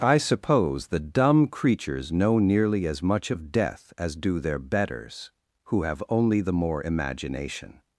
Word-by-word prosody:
I 140 +5 +7
suppose 70 - +1
the 85 - -2
dumb 130 - +5
creatures 75 - -2
know 105 +7 +3
nearly 105 -2 +3
as 75 +1 -6
much 100 +4 0
of 80 -3 -6
death - - -2
as 85 -3 -4
do 85 +2 -2
their 80 -3 -3
betters, 65 -1 -4 0.4
who - - -1
have - - -4
only 115 -2 +3
the 95 -2 -2
more 85 -4 -1
imagination. 70 -4 -6
85 Hz, 160 wpm, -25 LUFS, 75-105 Hz, 0.4 s, I